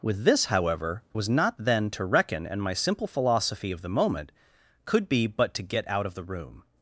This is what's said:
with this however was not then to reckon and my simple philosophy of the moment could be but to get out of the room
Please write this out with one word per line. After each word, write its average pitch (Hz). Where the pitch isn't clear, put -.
with 107
this 254
however 85
was 107
not 160
then 110
to 104
reckon 92
and 101
my 95
simple 208
philosophy 117
of 90
the 92
moment 95
could 208
be 117
but 107
to -
get 107
out 101
of 92
the 90
room 76